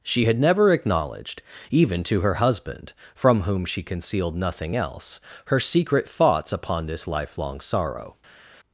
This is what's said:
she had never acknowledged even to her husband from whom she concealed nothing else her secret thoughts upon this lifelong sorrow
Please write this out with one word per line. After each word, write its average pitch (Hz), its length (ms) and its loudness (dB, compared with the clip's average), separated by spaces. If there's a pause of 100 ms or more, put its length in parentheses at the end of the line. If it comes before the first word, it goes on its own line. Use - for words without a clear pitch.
she 120 220 0
had 113 160 2
never 185 320 4
acknowledged 78 680 -2 (280)
even 101 340 2
to 98 180 2
her 92 140 2
husband - 580 -2 (200)
from 117 280 4
whom 92 240 -2
she - 160 -6
concealed 87 540 -4
nothing 87 400 -4
else - 440 -6 (280)
her 135 120 2
secret - 500 2
thoughts 107 440 2
upon 85 340 -4
this 80 200 -6
lifelong 73 520 -6
sorrow 69 580 -4 (580)